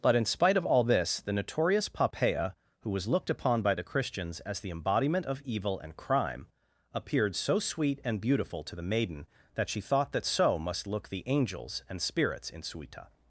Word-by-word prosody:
But - - +6
in 120 -2 +4
spite 180 - +5
of 185 - +1
all 125 -8 +6
this 105 -7 +3
the 100 - -3
notorious 165 - +2
Poppaea, - - +1 0.2
who 110 - -6
was 95 0 -2
looked 180 +9 +1
upon 125 -7 +2
by 100 -2 +3
the 90 - -5
Christians 90 - -3
as 100 0 -5
the 100 -3 -7
embodiment 135 - +1
of 135 0 -3
evil 105 -7 -3
and 80 0 -13
crime, - - -1 0.5
appeared 105 -4 0
so 200 - +2
sweet 145 -8 0
and 115 -4 -1
beautiful 130 +7 0
to - - -9
the 85 +1 -7
maiden 95 -10 -1 0.3
that - - -1
she 105 - -2
thought 135 +6 +1
that - - -2
so - - +4
must 90 +5 -4
look 105 +1 -5
the 95 -1 -6
angels 125 -8 -1
and - - -8
spirits - - 0
in - - -13
suita. - - -10
110 Hz, 200 wpm, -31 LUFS, 95-140 Hz, 0.5 s, But